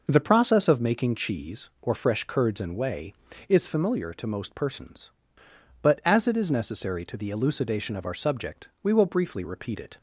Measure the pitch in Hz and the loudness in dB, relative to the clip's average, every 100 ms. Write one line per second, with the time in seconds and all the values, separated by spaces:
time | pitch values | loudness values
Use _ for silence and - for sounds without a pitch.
0 | - 143 - 226 247 220 - 131 117 120 | 4 2 6 4 6 4 6 4 2 0
1 | 123 113 - 90 76 104 - _ - 117 | 0 -2 -4 -4 -8 -12 -16 _ -4 0
2 | 127 107 - - 117 104 90 90 131 80 | 0 0 -2 0 0 0 -6 -4 -6 -6
3 | 85 _ _ - - 185 - 156 185 247 | -10 _ _ -20 2 2 4 0 0 -2
4 | 85 85 113 101 95 - 143 - - - | -6 -6 -6 -6 -6 -4 -6 -6 -14 -16
5 | - _ _ _ - - _ _ 147 147 | -16 _ _ _ -20 -20 _ _ 2 4
6 | 165 214 240 226 185 127 110 110 98 90 | 4 4 2 0 0 0 0 -2 -2 -4
7 | 87 101 104 104 131 - 113 107 - 101 | -6 -8 -6 0 0 0 -2 -2 -4 -6
8 | 90 90 147 131 85 - - _ 196 220 | -6 -4 -4 -4 -8 -12 -20 _ 2 4
9 | 190 180 175 101 85 92 - 104 - - | 4 0 -2 -6 -8 -8 -8 -8 -10 -16